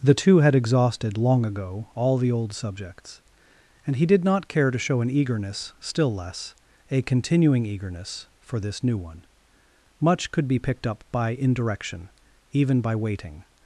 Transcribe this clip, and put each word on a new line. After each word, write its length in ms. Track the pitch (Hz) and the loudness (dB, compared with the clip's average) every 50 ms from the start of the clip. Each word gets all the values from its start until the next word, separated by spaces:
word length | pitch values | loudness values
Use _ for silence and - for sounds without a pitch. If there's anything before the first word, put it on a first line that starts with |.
| 127 | 6
The 120 | 135 139 | 6 4
two 240 | - - 196 190 170 | 6 6 6 6 8
had 160 | 143 151 135 | 6 6 4
exhausted 600 | 135 120 113 127 127 123 123 113 - - 110 101 | 4 2 2 2 2 2 2 0 -2 -6 -4 -2
long 280 | 110 117 127 131 123 113 | 0 2 2 4 2 2
ago 440 | 107 101 101 95 92 92 104 - - _ | -2 -4 -6 -8 -8 -10 -10 -12 -10 _
all 240 | 113 120 131 131 | -2 0 0 2
the 140 | 127 127 123 | 2 0 0
old 220 | 120 117 113 104 104 | 0 -2 -4 -6 -8
subjects, 680 | - - 104 95 98 98 87 - - _ - - - _ _ _ _ _ _ _ _ _ _ _ _ _ | -8 -8 -8 -8 -10 -14 -14 -16 -20 _ -20 -20 -20 _ _ _ _ _ _ _ _ _ _ _ _ _
and 100 | - 139 | -4 0
he 120 | 120 170 | 0 4
did 160 | 165 202 190 170 | 4 4 4 4
not 220 | 196 190 196 180 | 2 0 0 -2
care 240 | _ - 160 139 131 | _ 0 2 2 2
to 80 | 123 120 | 0 -2
show 220 | - - 139 123 | -2 0 0 0
an 100 | 117 123 | 0 0
eagerness 640 | 131 143 143 127 120 107 101 98 101 - - - - _ | 0 0 0 0 -2 -4 -4 -6 -8 -10 -12 -14 -16 _
still 340 | - - - 170 156 127 107 | -14 -6 -2 0 0 0 -2
less, 420 | 95 87 92 - - - - - _ _ _ _ _ _ _ | -4 -8 -10 -12 -12 -14 -16 -18 _ _ _ _ _ _ _
a 140 | 135 135 127 | -2 -2 0
continuing 640 | - 131 123 - - 170 170 165 151 135 123 117 | 2 0 0 2 2 2 4 6 6 4 2 0
eagerness 600 | 104 104 95 98 92 87 85 98 - - - - _ _ _ _ | -2 -6 -8 -8 -10 -10 -10 -12 -14 -14 -16 -16 _ _ _ _
for 160 | - - 113 | -8 -6 -6
this 240 | 95 104 101 - - | -6 -6 -6 -2 -2
new 140 | 123 117 | -2 -2
one: 260 | 101 87 80 80 85 - _ _ _ _ _ _ _ _ _ _ _ _ _ _ _ | -2 -6 -10 -16 -18 -20 _ _ _ _ _ _ _ _ _ _ _ _ _ _ _
much 320 | 151 165 180 170 - - | 2 2 2 2 -2 -4
could 160 | - 175 147 | -2 -4 0
be 100 | 127 135 | 0 -2
picked 300 | 120 - 139 123 - - | -2 0 -4 -4 -4 -4
up 160 | 123 107 - - _ | -6 -6 -6 -10 _
by 240 | - 120 117 113 117 | -4 -2 -2 -2 -2
indirection, 760 | 135 135 131 123 123 117 117 101 - - - - 90 85 - _ _ _ _ _ _ _ _ | 0 0 0 2 2 0 -4 -4 -6 -8 -12 -12 -12 -14 -18 _ _ _ _ _ _ _ _
even 300 | - 139 143 131 135 123 | 0 0 2 4 2 2
by 140 | 110 113 113 | 2 0 -2
waiting. 480 | 110 110 110 104 - - 85 76 78 - _ _ _ _ | -2 -2 -2 -4 -6 -8 -14 -16 -16 -20 _ _ _ _